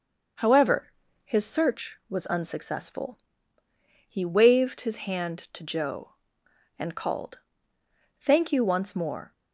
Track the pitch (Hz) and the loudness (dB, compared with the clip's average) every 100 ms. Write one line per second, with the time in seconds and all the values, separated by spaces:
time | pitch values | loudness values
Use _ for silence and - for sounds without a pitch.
0 | _ _ _ - 226 269 220 - - _ | _ _ _ -2 4 6 6 0 -4 _
1 | _ _ _ 214 208 - 320 220 - - | _ _ _ 0 0 2 0 0 -14 -16
2 | _ 190 - 175 165 151 - 143 - - | _ -6 -4 -4 -4 -4 -6 -6 -6 -8
3 | - 226 _ _ _ _ _ _ _ _ | -10 -12 _ _ _ _ _ _ _ _
4 | _ 196 175 180 233 254 254 - 226 220 | _ -6 -2 6 6 6 0 -4 -8 -6
5 | - 185 175 170 - - 160 165 143 - | -6 -4 -4 -8 -12 -14 -8 -4 -4 -6
6 | - _ _ _ _ _ _ _ 170 - | -14 _ _ _ _ _ _ _ -10 -6
7 | - - - - _ _ _ _ _ _ | -6 -6 -8 -18 _ _ _ _ _ _
8 | _ _ - 302 320 269 214 180 196 185 | _ _ 2 2 4 0 2 0 -2 -4
9 | 160 127 - _ _ | -6 -6 -12 _ _